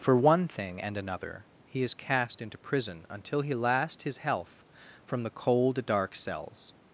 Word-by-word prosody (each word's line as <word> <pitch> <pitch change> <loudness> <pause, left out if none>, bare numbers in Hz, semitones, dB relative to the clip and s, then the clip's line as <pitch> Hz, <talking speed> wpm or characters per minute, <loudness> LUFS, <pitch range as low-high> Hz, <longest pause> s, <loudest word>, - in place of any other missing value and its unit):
For 130 -2 +7
one 160 +7 +7
thing 95 - -7
and 105 0 -4
another, 95 -3 -6 0.2
he 130 -1 -2
is 120 - +1
cast 125 -3 +1
into 110 -3 -10
prison 100 - -3
until 105 +8 -2
he 145 0 -2
last 125 +6 +2
his 145 -4 -2
health - - -3 0.4
from 125 -2 -3
the 110 - -3
cold, 125 +2 +2
dark 95 -2 +1
cells. - - -4
125 Hz, 175 wpm, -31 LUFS, 105-135 Hz, 0.4 s, For